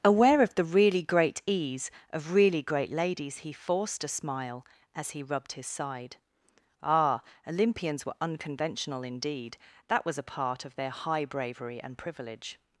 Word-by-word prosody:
Aware 240 Hz, +8 st, +9 dB
of 235 Hz, -, +4 dB
the 185 Hz, -, +4 dB
really 185 Hz, +2 st, +6 dB
great 165 Hz, -2 st, +3 dB
ease 145 Hz, -10 st, -1 dB, 0.2 s
of 160 Hz, +2 st, -5 dB
really 195 Hz, -6 st, +7 dB
great 140 Hz, -1 st, -1 dB
ladies 150 Hz, -3 st, -2 dB
he 155 Hz, -2 st, -10 dB
forced 180 Hz, +4 st, -2 dB
a -, -, -4 dB
smile, 130 Hz, -4 st, -5 dB, 0.3 s
as 155 Hz, -2 st, -5 dB
he 150 Hz, -, -8 dB
rubbed 140 Hz, 0 st, -4 dB
his 130 Hz, -1 st, -10 dB
side. 130 Hz, -5 st, -6 dB, 0.6 s
Ah, 150 Hz, -5 st, +4 dB, 0.3 s
Olympians 170 Hz, -, 0 dB
were -, -, -7 dB
unconventional 155 Hz, -4 st, -4 dB
indeed, 125 Hz, -1 st, -6 dB, 0.3 s
that -, -, +3 dB
was 165 Hz, -3 st, -3 dB
a 145 Hz, -, -7 dB
part 130 Hz, 0 st, -3 dB
of 135 Hz, -2 st, -15 dB
their 135 Hz, 0 st, -3 dB
high 155 Hz, +2 st, -2 dB
bravery 120 Hz, -3 st, -6 dB
and 130 Hz, -1 st, -12 dB
privilege. 130 Hz, -10 st, -9 dB
150 Hz, 160 wpm, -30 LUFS, 130-170 Hz, 0.6 s, Aware